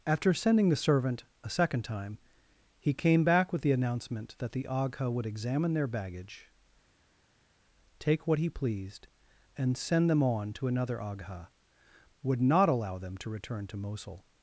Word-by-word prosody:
After 160 +5 +4
sending 215 +2 +5
the 155 - +5
servant 130 -3 +1 0.2
a 110 - -8
second 155 -5 +1
time, 105 -1 -8 0.6
he 145 - +1
came 165 +3 +4
back 180 +3 +4
with 170 - -1
the 145 - +3
announcement 120 -3 -2
that 120 -3 -5
the 130 +2 -5
Agha 130 -1 -2
would 120 -1 -3
examine 125 +10 -1
their 150 -2 +1
baggage, 95 -6 -8 1.5
take 155 +2 +1
what 155 -1 +3
he 170 0 0
pleased, 105 -7 -6 0.5
and 130 -1 0
send 165 +2 +3
them 150 -2 +4
on 110 -5 0
to 130 - -5
another 125 -1 -1
Agha; 95 -4 -10 0.7
would 130 -2 0
not 165 +10 +6
allow 105 -7 0
them 95 0 -10
to 110 - -9
return 105 -1 -7
to 100 - -10
Mosul. 100 -2 -9
125 Hz, 160 wpm, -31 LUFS, 105-150 Hz, 1.5 s, not